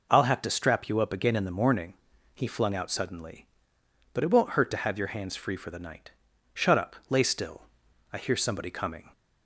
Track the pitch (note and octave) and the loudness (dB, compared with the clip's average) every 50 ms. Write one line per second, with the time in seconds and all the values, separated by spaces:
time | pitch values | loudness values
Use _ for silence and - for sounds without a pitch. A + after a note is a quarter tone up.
0 | _ _ - C#3 C3+ B2 C3 - - F#2+ - - - C3+ A#2 - - - G#2+ A2 | _ _ 6 6 6 6 2 0 0 -4 -4 2 4 2 2 2 0 -2 0 0
1 | G#2+ G2+ - F#2 - A#2+ A#2 G#2+ G2 F#2 F2+ F#2 A2+ C3+ B2+ G2 E2 F2+ - _ | 0 0 -2 0 2 2 2 2 -2 -2 -2 2 2 2 2 0 -2 -8 -14 _
2 | _ _ _ _ _ _ _ - B2+ G#2+ - - A#2 G#2 G2 F#2 F2 - - - | _ _ _ _ _ _ _ -6 -6 -6 -2 -2 0 0 0 -2 -4 -4 -4 -6
3 | F#2+ F2+ F#2+ E2+ D#2+ E2 - - - _ _ _ _ _ _ _ _ _ _ _ | -4 -6 -6 -12 -12 -14 -16 -18 -20 _ _ _ _ _ _ _ _ _ _ _
4 | _ _ _ B2 C3+ E3+ G#3+ B3 G#3+ - - - C3 - - F#2+ - A2 G2 G#2 | _ _ _ -2 0 4 4 4 4 4 2 2 2 2 0 -2 -2 -4 -2 -2
5 | G2+ F#2+ - G#2+ G2 F#2+ - - - - G2 F2+ - F2 E2 F2 F2 E2 D#2 - | -4 -4 -4 -6 -6 -6 -8 -6 -4 -4 -6 -4 -6 -12 -10 -10 -12 -12 -14 -16
6 | _ - _ _ _ _ _ _ _ _ _ - - F#3 E3 A2+ E2+ - - - | _ -20 _ _ _ _ _ _ _ _ _ -2 2 4 4 2 2 -4 -12 -20
7 | _ _ C#3 C3+ B2 - - - G2+ D#2+ D2+ - - - _ _ _ _ _ _ | _ _ 2 2 4 2 0 -4 -6 -8 -10 -16 -20 -20 _ _ _ _ _ _
8 | _ _ - - - - B2+ - - B2 G#2 - - F2+ - - - F2 E2 D#2+ | _ _ -12 -8 -2 -2 0 0 0 -2 -4 -4 -6 -8 -8 -6 -6 -6 -8 -10
9 | - - _ _ _ _ _ _ _ | -16 -20 _ _ _ _ _ _ _